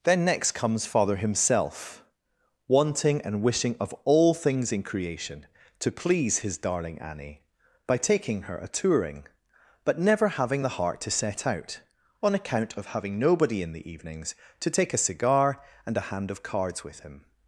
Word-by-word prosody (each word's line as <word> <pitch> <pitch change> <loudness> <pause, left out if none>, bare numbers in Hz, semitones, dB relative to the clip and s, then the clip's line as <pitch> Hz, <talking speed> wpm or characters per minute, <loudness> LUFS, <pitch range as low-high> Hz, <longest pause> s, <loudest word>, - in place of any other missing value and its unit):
Then 175 0 +4
next 180 - +3
comes 110 -2 -1
father 100 -1 +2
himself, 100 -1 +1 0.6
wanting 145 +2 +3
and 105 +1 -4
wishing 125 0 +2
of 100 -1 -4
all 160 +4 +7
things 135 -7 0
in 105 -3 -1
creation 85 -7 -7 0.3
to - - -1
please 175 - +1
his 100 -7 -5
darling 85 -1 -5
Annie 75 -2 -13 0.4
by 125 - +2
taking 125 - +1
her - - -9
a - - -11
touring, 70 -1 0 0.6
but - - +1
never 215 +3 +4
having 135 -4 -1
the 130 -3 -2
heart 85 0 -2
to - - -6
set - - -1
out, - - -4 0.4
on 205 -1 +3
account 115 - -2
of 100 0 -9
having 100 -2 -5
nobody 155 - +3
in 85 -2 -7
the 80 0 -13
evenings 80 -1 -10 0.3
to 170 - -1
take 180 +2 +1
a - - +3
cigar 140 +2 +3 0.2
and 115 - -4
a - - -3
hand 100 0 -6
of 100 - -10
cards 90 -1 -4
with - - -15
him. 70 -1 -19
110 Hz, 170 wpm, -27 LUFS, 90-145 Hz, 0.6 s, all